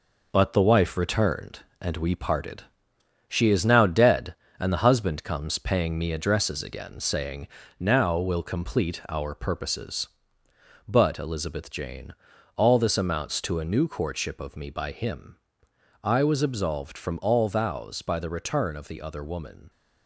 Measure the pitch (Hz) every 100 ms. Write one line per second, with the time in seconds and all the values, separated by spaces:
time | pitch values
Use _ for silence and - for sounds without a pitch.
0 | _ _ _ 98 95 - 98 113 90 -
1 | 87 - 104 - - - _ _ 87 85
2 | 82 90 - 78 - - - _ _ _
3 | _ _ _ - 113 98 98 120 101 87
4 | 123 71 - - _ _ 95 85 120 127
5 | 98 76 - 76 78 - - 92 82 82
6 | 85 80 101 107 - 73 - - 95 -
7 | - 76 69 69 71 - - _ 90 131
8 | 95 85 92 87 - 87 85 - 85 -
9 | - 78 73 73 - 85 - - - -
10 | - _ _ _ _ _ _ - - 117
11 | 85 - 76 80 80 76 - - 67 64
12 | 67 - _ - _ - 113 123 110 -
13 | 92 78 71 - - 85 80 110 160 -
14 | 78 71 - - 71 76 71 - 73 -
15 | 113 73 52 - _ _ _ _ _ _
16 | 104 120 147 143 143 113 90 73 73 -
17 | - 85 104 120 107 107 110 67 53 -
18 | - 85 82 85 - 147 98 73 73 85
19 | 80 76 73 87 67 50 - _ _ _